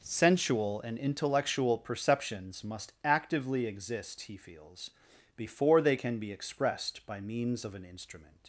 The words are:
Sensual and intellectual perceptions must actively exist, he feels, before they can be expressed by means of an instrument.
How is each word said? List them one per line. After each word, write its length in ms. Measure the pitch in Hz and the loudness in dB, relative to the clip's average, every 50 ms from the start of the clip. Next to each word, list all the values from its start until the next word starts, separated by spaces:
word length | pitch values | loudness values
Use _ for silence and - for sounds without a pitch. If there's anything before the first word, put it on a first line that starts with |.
| - | -10
Sensual 760 | - - - 165 170 185 170 - - 135 110 107 101 101 107 | -6 2 6 6 8 8 6 4 2 2 2 2 -2 -4 -4
and 160 | 120 117 113 | -6 -8 -8
intellectual 800 | 117 135 139 139 - 156 143 139 139 143 - - - 131 120 117 | -2 -2 -2 0 0 0 4 4 2 2 2 0 2 2 2 2
perceptions 840 | 113 - - 120 - - - 143 139 - - 113 98 92 95 92 - - | 2 0 -8 -8 0 4 4 4 4 2 -8 -8 -8 -10 -12 -12 -10 -10
must 280 | 107 110 113 - - _ _ - | -10 -8 -10 -12 -14 _ _ 2
actively 640 | 147 147 147 151 - 170 151 131 131 135 127 120 | 2 2 2 2 -2 -4 -2 -2 -2 -2 -2 -2
exist, 540 | 110 101 101 92 101 120 104 98 - - - | -2 -6 -8 -8 -8 -8 -8 -8 -10 -14 -14
he 140 | - - 104 | -14 -14 -14
feels, 540 | 92 - - 85 76 76 78 90 - - - _ _ _ _ - - _ _ _ | -16 -16 -18 -20 -20 -20 -20 -16 -16 -16 -16 _ _ _ _ -20 -20 _ _ _
before 420 | - 113 107 - - 143 151 160 165 | -10 -10 -10 -2 2 6 8 8 8
they 160 | 151 147 135 | 8 4 2
can 240 | 123 - 120 120 | 2 0 -4 -2
be 140 | 110 110 101 | -4 -6 -8
expressed 720 | 101 - - - - _ 139 120 110 - - - - - _ | -10 -10 -10 -12 -4 _ 0 0 0 -2 -8 -10 -10 -12 _
by 140 | - 104 98 | -10 -10 -8
means 460 | 98 104 113 120 120 120 123 113 - | -8 -6 -4 -2 -2 -2 -2 -2 -6
of 100 | 104 95 | -10 -10
an 80 | 98 92 | -10 -14
instrument. 520 | 90 90 90 - - - 85 76 73 76 _ _ | -14 -16 -18 -16 -16 -18 -20 -20 -20 _ _ _